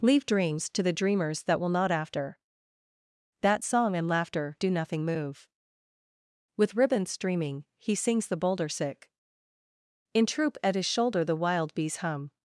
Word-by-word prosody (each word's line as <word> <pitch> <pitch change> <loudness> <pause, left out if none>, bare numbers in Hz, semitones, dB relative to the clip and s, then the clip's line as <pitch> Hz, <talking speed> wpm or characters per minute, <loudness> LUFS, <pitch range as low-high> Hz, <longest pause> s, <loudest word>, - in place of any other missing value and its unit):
Leave 270 +3 +6
dreams 170 -8 +1
to - - 0
the 180 -2 +2
dreamers 175 -3 0
That 170 -3 +2
will 175 0 -1
not 180 +1 +2
after, 155 -4 -3 1.0
That 205 +1 +4
song 235 -6 +2
and 165 0 -1
laughter 165 -3 -1
Do 190 - +1
nothing 160 -2 -2
move. 155 -4 -4 1.1
With 210 0 +2
ribbons 250 -7 +3
streaming 155 -7 -3
He 215 -2 -1
sings 225 +1 +1
the 185 - -2
boulder 180 -3 0
sick; 145 -2 -5 1.0
In 225 0 +5
troop 305 +2 0
at 195 0 +2
his 185 -2 0
shoulder 235 -7 +2
The 165 0 0
wild 170 -2 0
bees 155 -1 -2
hum. 145 -4 -5
175 Hz, 160 wpm, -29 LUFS, 160-205 Hz, 1.1 s, Leave